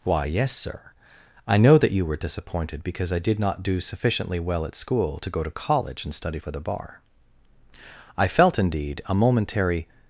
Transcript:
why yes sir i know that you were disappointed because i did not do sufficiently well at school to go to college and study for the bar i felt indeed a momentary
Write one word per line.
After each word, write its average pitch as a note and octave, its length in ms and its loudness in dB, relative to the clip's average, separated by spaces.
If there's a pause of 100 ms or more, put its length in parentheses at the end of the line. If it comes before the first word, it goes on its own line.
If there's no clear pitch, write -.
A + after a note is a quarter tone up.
why D#2+ 220 0
yes F#2 320 -2
sir - 380 -8 (520)
i G#2 120 4
know C3 180 10
that D3 160 4
you F#2+ 140 0
were D2+ 100 -2
disappointed D#2+ 680 -6
because F2+ 300 -4
i F2 60 0
did G#2 200 0
not G2 240 -2
do F#2 180 0
sufficiently F2+ 600 -2
well E2+ 240 -2
at - 100 -8
school F#2+ 440 -2
to - 120 -6
go E2 120 -4
to D2+ 80 -4
college - 540 -4
and C#2+ 100 -6
study D#2+ 240 -6
for D#2 160 -8
the D2 80 -8
bar - 400 -8 (1200)
i F#2+ 100 2
felt F3 300 4
indeed D#2 480 -2
a F#2+ 80 -2
momentary G2+ 760 2 (220)